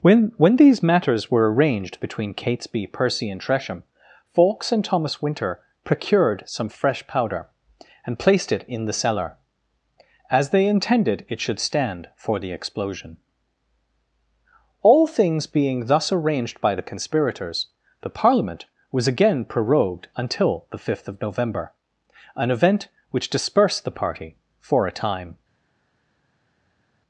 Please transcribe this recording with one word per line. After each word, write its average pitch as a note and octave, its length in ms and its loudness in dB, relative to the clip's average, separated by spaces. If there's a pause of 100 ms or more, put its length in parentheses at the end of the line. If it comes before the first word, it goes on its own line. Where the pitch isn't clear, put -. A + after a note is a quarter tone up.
When G#3+ 360 6
when F#3 180 6
these C4+ 260 8
matters E3 480 2
were A2+ 220 4
arranged A2+ 480 0
between G#2 340 -6
Catesby, A#2+ 540 -4
Percy, A#2+ 420 -4
and F#2+ 100 -8
Tresham, G2+ 440 -4 (500)
Fawkes F#3+ 380 2
and G#3+ 140 0
Thomas D#3+ 360 -2
Winter B2 380 -4 (240)
procured D3 640 2
some A2 220 -6
fresh - 380 -4
powder, G2+ 420 -4 (560)
and B2 140 -6
placed - 340 2
it G2 160 -4
in A2+ 160 -6
the G#2+ 80 -4
cellar, G2+ 420 -4 (960)
as C#3 200 0
they F#3+ 160 4
intended G3+ 640 0
it A2+ 120 -8
should G#2+ 180 -4
stand G#2 480 -4 (100)
for G#2+ 220 -4
the F2+ 140 -8
explosion. F2+ 640 -8 (1700)
All D4 240 8
things E3 400 0
being C3 400 0
thus D3+ 260 0
arranged D3+ 480 -2
by G2+ 140 0
the F#2 80 -6
conspirators, G2+ 840 -4 (340)
the - 80 -8
parliament D#3+ 580 0 (260)
was B2+ 160 0
again C#3+ 340 2
prorogued A2 720 0
until A#2+ 560 -4
the G#2 80 -10
Fifth - 300 -6
of G2 120 -14
November; G2+ 520 -6 (640)
an B2 140 -2
event F3+ 360 2 (240)
which - 200 -4
dispersed - 520 0
the - 80 -6
party E2 460 -8 (240)
for A#2 260 0
a F2 60 -6
time. F#2 460 -8 (1700)